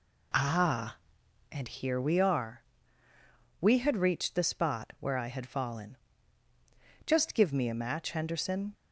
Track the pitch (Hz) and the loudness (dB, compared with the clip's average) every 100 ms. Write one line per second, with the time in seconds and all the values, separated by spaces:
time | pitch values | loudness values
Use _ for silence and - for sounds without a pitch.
0 | _ _ _ - 139 170 175 117 110 - | _ _ _ 0 2 4 4 2 -4 -10
1 | _ _ _ _ _ 143 127 - 131 127 | _ _ _ _ _ -8 -8 -4 -2 0
2 | 135 175 190 156 113 120 _ _ _ _ | 2 2 2 2 -2 -10 _ _ _ _
3 | _ - - - _ _ 190 254 254 226 | _ -20 -20 -20 _ _ 4 4 2 2
4 | 185 175 - - 170 - 160 117 - - | 2 0 -2 -2 -2 0 0 0 -6 -8
5 | 139 131 120 131 127 135 123 117 104 131 | -4 -2 -4 -6 -6 -4 -4 -6 -10 -16
6 | _ _ _ _ _ _ _ _ - - | _ _ _ _ _ _ _ _ -20 -18
7 | - 311 - - 180 135 120 113 120 151 | 0 0 2 2 4 4 0 -2 -2 -4
8 | - 160 160 165 - 190 202 208 _ | -4 -4 -2 -4 -2 -4 -4 -10 _